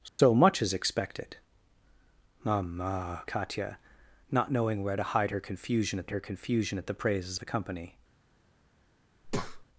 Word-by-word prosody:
So 130 -4 +6
much 185 +3 +8
is 100 -3 +2
expected..." 95 - -2 1.1
"Mamma!" 90 -3 -2
Katya, - - -4 0.5
not - - +2
knowing 110 -6 +1
where 100 0 -1
to - - -1
hide 105 -1 +2
her 100 -1 -2
confusion 100 +1 -1
at 90 - -8
her 100 -1 -2
confusion 100 +1 -2
at 90 - -8
the 100 - -3
praises 95 -4 -1
the - - -13
company. 90 -5 -5
100 Hz, 130 wpm, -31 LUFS, 95-110 Hz, 1.1 s, much